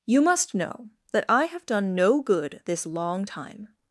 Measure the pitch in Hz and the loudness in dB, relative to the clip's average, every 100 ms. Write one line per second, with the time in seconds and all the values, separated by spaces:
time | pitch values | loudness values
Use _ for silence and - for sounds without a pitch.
0 | - 262 320 349 - 190 165 - 233 _ | 2 4 4 2 -2 -4 -4 -8 -16 _
1 | _ 220 - 240 330 349 - 214 196 185 | _ -2 2 2 2 -6 -2 -2 0 2
2 | 185 285 269 175 147 - - 170 160 165 | 4 4 2 0 0 -8 -6 -6 -4 -4
3 | 170 185 202 - 135 - 214 _ _ | -4 -4 -6 -10 -14 -16 -20 _ _